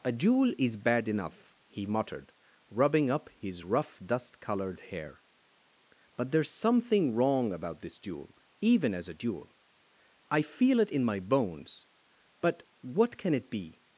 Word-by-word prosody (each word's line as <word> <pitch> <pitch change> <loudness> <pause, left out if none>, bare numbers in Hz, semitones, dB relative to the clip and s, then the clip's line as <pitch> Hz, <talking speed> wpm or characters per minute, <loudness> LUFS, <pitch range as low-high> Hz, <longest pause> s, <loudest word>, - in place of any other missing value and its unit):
"A 125 - +1
duel 240 - +4
is 115 -5 0
bad 120 0 +3
enough," 105 -2 -5
he 100 - -7
muttered, 110 +2 -4 0.4
rubbing 140 +4 +4
up 150 +3 -2
his 90 -4 -8
rough 150 - -1
dust 120 +4 -3
coloured 95 -5 -4 0.2
hair, - - -10 0.9
"but 125 +2 -4
there's 155 -1 +3
something 225 - +3
wrong 125 -1 +3
about 85 - -7
this - - -10
duel, - - -10 0.3
even 225 - +4
as 90 0 -7
a 80 -2 -12
duel. 115 -2 -6 0.7
I 150 0 +4
feel 240 - +3
it 215 - +3
in 140 -3 +1
my 105 -5 +1
bones. 95 - -1 0.6
But - - +1 0.2
what 220 - +1
can 175 -7 +1
it 125 - -4
be?" 95 -8 -8
125 Hz, 155 wpm, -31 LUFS, 105-155 Hz, 0.9 s, duel